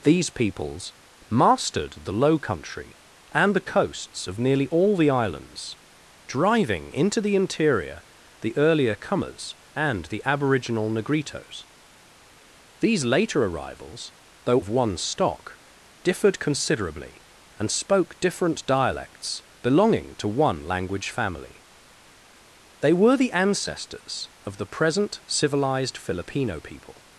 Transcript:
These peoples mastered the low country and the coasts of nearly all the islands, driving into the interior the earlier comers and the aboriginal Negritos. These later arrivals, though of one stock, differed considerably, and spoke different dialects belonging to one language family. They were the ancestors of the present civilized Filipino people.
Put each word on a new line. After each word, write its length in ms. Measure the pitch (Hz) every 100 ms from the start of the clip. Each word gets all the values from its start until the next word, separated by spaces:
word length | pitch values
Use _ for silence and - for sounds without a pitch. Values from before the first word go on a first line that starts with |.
These 280 | 143 180 165
peoples 640 | - 110 - 73 76 - - - - -
mastered 640 | 113 185 254 - 98 71 -
the 100 | -
low 260 | 101 143 160
country 580 | - 85 69 - - - - - -
and 240 | 147 196
the 120 | 185
coasts 600 | - 202 123 - - - -
of 120 | 98
nearly 280 | 127 139 139
all 280 | 165 196
the 140 | 196 147
islands, 680 | 131 107 71 64 - - - - - - -
driving 680 | - 123 185 233 147 90 71
into 280 | 123 185 226
the 160 | 202
interior 680 | 196 190 - 151 113 71 - - - - -
the 140 | 113
earlier 400 | 143 151 160 123
comers 640 | 104 - 185 65 - - - -
and 300 | 135 151 101
the 180 | 80 107
aboriginal 640 | 131 143 139 135 - 113 110
Negritos. 760 | 110 107 156 - - - - - - - - - - - - - - - -
These 240 | 196 220
later 400 | 120 135 220 160
arrivals, 720 | 104 80 67 64 69 - - - - -
though 140 | - 120
of 100 | 98
one 280 | 120 117 87
stock, 580 | - - 180 78 - - - - - -
differed 360 | 175 185 202 -
considerably, 840 | - 139 - 147 90 73 64 - - - - -
and 120 | 107
spoke 500 | - - 196 165 -
different 460 | 185 - 175 151 -
dialects 720 | 131 120 73 65 - - - - -
belonging 520 | 120 143 220 131 69 -
to 100 | 104
one 340 | 113 147 80
language 480 | 73 92 92 98 -
family. 540 | - 107 78 65 - - - - - - - - - - - - -
They 120 | 139
were 240 | 175 220 262
the 140 | 254
ancestors 1000 | 175 196 196 - 76 - - - - - -
of 140 | - 101
the 80 | 101
present 540 | - 160 170 208 -
civilized 720 | - - 147 143 139 131 131 -
Filipino 640 | - 90 - 139 123 78
people. 460 | - 69 - - -